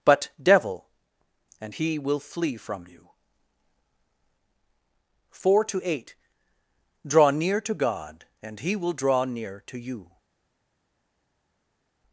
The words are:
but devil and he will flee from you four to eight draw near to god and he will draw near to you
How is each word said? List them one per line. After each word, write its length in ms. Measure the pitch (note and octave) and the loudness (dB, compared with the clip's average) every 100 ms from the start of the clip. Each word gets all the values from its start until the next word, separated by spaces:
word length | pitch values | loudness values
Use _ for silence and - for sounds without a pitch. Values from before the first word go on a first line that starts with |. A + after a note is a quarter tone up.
but 260 | - C#3+ - - | 6 4 2 -2
devil 460 | C#3 G3 A2 F2 _ _ _ _ _ _ _ _ | 4 4 4 -10 _ _ _ _ _ _ _ _
and 160 | A2 | -14
he 240 | A2 D#3+ D#3 | -4 -4 -2
will 220 | C#3 C#3+ | -2 -4
flee 360 | - E3+ E3 A#2 | -6 -4 -4 -4
from 320 | - G2 F2 | -8 -10 -10
you 220 | F2 - _ _ _ _ _ _ _ _ _ _ _ _ _ _ _ _ _ _ _ _ _ _ | -20 -20 _ _ _ _ _ _ _ _ _ _ _ _ _ _ _ _ _ _ _ _ _ _
four 340 | - F#3+ G3+ G#3+ | -2 4 4 2
to 160 | F#3 | -4
eight 320 | F3 C#3+ - - _ _ _ _ _ _ _ _ D3 | -2 -4 -6 -20 _ _ _ _ _ _ _ _ 2
draw 220 | D#3 D3 | 6 6
near 300 | C#3+ E3+ G#3 | 4 -2 -2
to 120 | - | -4
god 520 | F3+ C3 F#2+ D2+ D#2+ - _ | -2 -2 -2 -10 -16 -20 _
and 180 | A2 G#2 | -14 -8
he 160 | D3+ G#3 | -6 -4
will 160 | F3 | -4
draw 320 | D3 C3+ B2+ | -2 2 2
near 400 | C3 A#2 G#2+ G2 - | 0 -6 -8 -12 -14
to 100 | B2 | -12
you 340 | A#2+ A#2+ F2 _ _ _ _ _ _ _ _ _ _ _ _ _ _ _ _ _ _ _ _ | -10 -10 -12 _ _ _ _ _ _ _ _ _ _ _ _ _ _ _ _ _ _ _ _